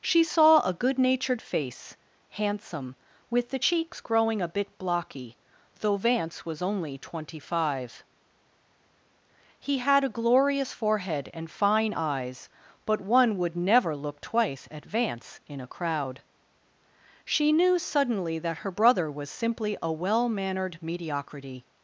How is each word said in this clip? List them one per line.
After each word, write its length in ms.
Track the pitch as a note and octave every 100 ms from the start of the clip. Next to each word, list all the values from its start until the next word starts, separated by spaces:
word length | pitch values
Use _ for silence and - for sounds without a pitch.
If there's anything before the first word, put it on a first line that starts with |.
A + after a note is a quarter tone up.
She 220 | - E4
saw 440 | E4 - D#4 D#4+ -
a 60 |
good 240 | F3 B3+ B3+
natured 460 | B3+ C4 - B3
face, 520 | - E3+ C3 - - - _ _ _
handsome, 680 | - G#3 G3+ - D#3 C3 C3+ _ _ _
with 200 | A#3+ A#3+
the 100 | C4
cheeks 420 | - E4+ E4 -
growing 420 | - A3+ A3+ A3
a 60 | E3+
bit 320 | G3+ G3 _
blocky, 580 | F#3 F3 E3 C3+ B2 - _ _ _ _
though 160 | G#3+ G3+
Vance 480 | G3+ A#3+ E3 -
was 160 | E3+ D#3
only 360 | F#3 G#3 D#3 C3+
twenty 420 | - E3 D#3 D#3
five. 640 | - E3+ D#3 C#3 B2 - - _ _ _ _ _ _ _ _ _ _ _ _ _ _ _
He 200 | - C#4
had 260 | B3 C#4
a 40 | C4+
glorious 640 | A3 A#3 B3 C#4 C#4 C4+
forehead 580 | - G#3+ G#3+ F#3 D3+ C#3
and 180 | D#3+ D#3+
fine 420 | - G3+ G#3+ A3
eyes, 560 | - D#3 C#3 B2+ B2+ - _ - _ -
but 160 | G#3+
one 340 | F#3+ B3 A#3+ G3
would 200 | F3 D#3+
never 400 | F3+ A#3+ F#3+ D3
look 240 | D3 C#3+
twice 480 | - A3+ G3 C3+ -
at 160 | D3 D#3
Vance 540 | G#3+ A3 A#2 - - -
in 120 | C#3+
a 80 | B2+
crowd. 540 | - E3+ D#3 C3+ B2+ _ _ _ _ _ _ _ _ - -
She 280 | - - D4+
knew 280 | D#4 F4+ F4+
suddenly 580 | - D4 C4 G#3+ E3+ D#3+
that 200 | E3 D#3+
her 140 | G3
brother 380 | F3+ A3+ A3 D#3+
was 200 | C#3+ C#3+
simply 460 | - A#3 A3+ G#3+ G#3
a 100 | E3
well 360 | D#3+ F#3 A3 A#3+
mannered 500 | G#3 F#3+ F#3+ F#3 E3
mediocrity. 840 | D#3+ E3+ D#3+ C#3+ - D3 C3+ B2+ _ _